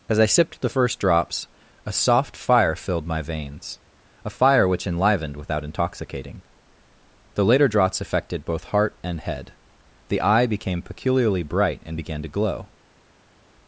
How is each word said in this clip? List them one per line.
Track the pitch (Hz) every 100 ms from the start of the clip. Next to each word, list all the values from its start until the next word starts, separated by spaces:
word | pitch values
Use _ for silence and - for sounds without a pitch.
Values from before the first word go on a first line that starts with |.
| -
As | 107
I |
sipped | 110 - 160 -
the | 123
first | 135 123 -
drops, | 95 85 - - - _ _ _
a | -
soft | - - 120 143 -
fire | - 123 90
filled | 78 - 85 80
my | 80
veins, | 76 80 71 71 - - _ _ _ _
a | 110
fire | - 131 135 95
which | 90 -
enlivened | 85 98 98 76 73
without | 76 78
intoxicating. | 73 - 87 - 78 - 73 - _ _ _ _ _ _ _ _ _
The | -
later | 202 185 139
draughts | 101 92 -
affected | 95 87 - 85
both | 73 82
heart | - 104 107 _
and | 87 82
head; | - 69 - - _ _ _ _ _
the | 98
eye | 95 110 123
became | 104 - 87
peculiarly | - - 127 131 117 92
bright | 78 87 95 69 -
and |
began | 82 82 78
to | 73
glow. | 98 104 65 - _ _ _ _ _ _ _ _ _